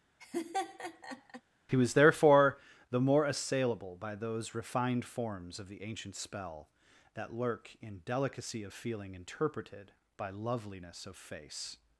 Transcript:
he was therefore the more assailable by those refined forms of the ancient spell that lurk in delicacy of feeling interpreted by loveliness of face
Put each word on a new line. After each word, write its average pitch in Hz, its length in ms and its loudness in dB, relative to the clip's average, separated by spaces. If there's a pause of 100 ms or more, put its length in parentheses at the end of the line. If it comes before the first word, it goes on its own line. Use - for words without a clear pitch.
(1700)
he 135 60 4
was 123 180 4
therefore 143 640 10 (320)
the 123 100 2
more 139 240 4
assailable 123 720 -2
by 104 200 -8
those 110 400 -6
refined 123 480 0
forms 98 560 -8
of 95 80 -12
the 98 160 -12
ancient 104 320 -10
spell 85 520 -10 (460)
that 107 180 -10
lurk 117 480 -4
in 101 260 -14
delicacy 123 580 -4
of 95 80 -12
feeling 101 460 -8
interpreted 101 720 -6 (260)
by 101 140 -6
loveliness 104 760 -8
of 95 100 -14
face - 600 -12 (220)